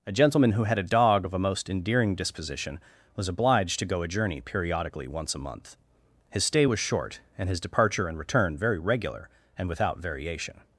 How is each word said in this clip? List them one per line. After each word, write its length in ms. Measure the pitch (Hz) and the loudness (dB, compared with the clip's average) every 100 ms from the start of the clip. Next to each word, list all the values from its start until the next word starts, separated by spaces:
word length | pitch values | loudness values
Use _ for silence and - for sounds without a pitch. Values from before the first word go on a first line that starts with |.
| - | -2
A 40 | |
gentleman 420 | 104 147 147 127 | 4 6 6 4
who 100 | 107 | 4
had 160 | 107 107 | 2 0
a 40 | |
dog 420 | 87 113 117 101 | 2 4 6 4
of 80 | 90 | 2
a 60 | 92 | 0
most 300 | 98 95 - | 0 -2 -4
endearing 460 | 95 87 123 107 | -4 0 2 2
disposition, 640 | 90 90 - 73 71 - 71 _ _ _ | 0 -4 -6 -8 -6 -8 -10 _ _ _
was 120 | - 92 | -6 -6
obliged 500 | 87 123 120 90 - | 0 4 4 2 -4
to 60 | |
go 160 | 95 90 | -2 -2
a 60 | 85 | -2
journey 340 | 95 107 73 | -2 -2 -4
periodically 680 | - 101 85 82 80 78 65 | -4 -4 -2 -2 -4 -8 -8
once 280 | 78 78 | -8 -6
a 40 | - | -6
month. 380 | 69 53 - - _ _ _ _ _ | -8 -12 -18 -20 _ _ _ _ _
His 120 | 104 | -4
stay 220 | - 151 | 0 2
was 160 | 139 107 | 2 2
short, 400 | - 98 57 - _ - | 0 -2 -4 -12 _ -4
and 140 | 95 | -2
his 100 | 90 | -2
departure 480 | - - 107 - 87 | 0 2 2 2 -4
and 100 | 80 | -6
return 380 | 76 131 90 76 | 0 2 2 0
very 220 | 110 92 | -2 0
regular, 500 | 87 120 82 52 - _ _ - | 0 0 -2 -8 -14 _ _ -6
and 100 | 90 | -4
without 300 | 82 101 - | 0 -2 -2
variation. 640 | 85 71 78 85 - - _ | -6 -6 -6 -6 -8 -12 _